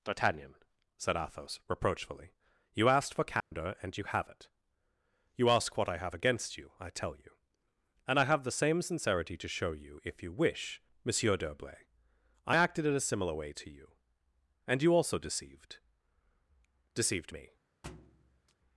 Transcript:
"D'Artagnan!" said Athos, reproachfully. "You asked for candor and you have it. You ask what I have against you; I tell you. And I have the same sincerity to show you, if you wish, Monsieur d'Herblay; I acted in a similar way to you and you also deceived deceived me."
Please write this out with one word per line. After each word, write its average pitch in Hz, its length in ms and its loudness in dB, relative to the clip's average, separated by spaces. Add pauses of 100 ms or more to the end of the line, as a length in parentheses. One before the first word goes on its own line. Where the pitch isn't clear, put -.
"D'Artagnan!" 85 520 0 (420)
said 90 180 0
Athos, 76 520 -6
reproachfully. - 640 -2 (420)
"You 107 160 6
asked 135 240 4
for 156 100 0
candor 80 580 -4
and - 160 -6
you 101 80 -6
have - 220 -2
it. - 220 -20 (840)
You 120 140 4
ask 117 280 4
what 101 120 0
I 90 80 -4
have 90 180 -6
against 120 420 0
you; 69 220 -16
I 87 120 -10
tell 76 260 -6
you. - 180 -20 (720)
And 135 120 4
I 135 60 6
have 143 180 2
the 123 80 -2
same 156 300 2
sincerity 95 560 -2
to - 120 -8
show 87 240 -2
you, 73 300 -12
if - 200 -10
you 87 100 -8
wish, - 480 -2 (240)
Monsieur 110 320 2
d'Herblay; 73 480 -8 (640)
I 151 100 2
acted 170 300 2
in 147 100 4
a 135 140 0
similar 92 260 0
way 76 200 -6
to - 160 -14
you 69 220 -20 (760)
and 131 140 2
you 170 100 6
also 170 240 4
deceived - 600 -8 (1160)
deceived 107 380 -2
me." 69 200 -14 (1300)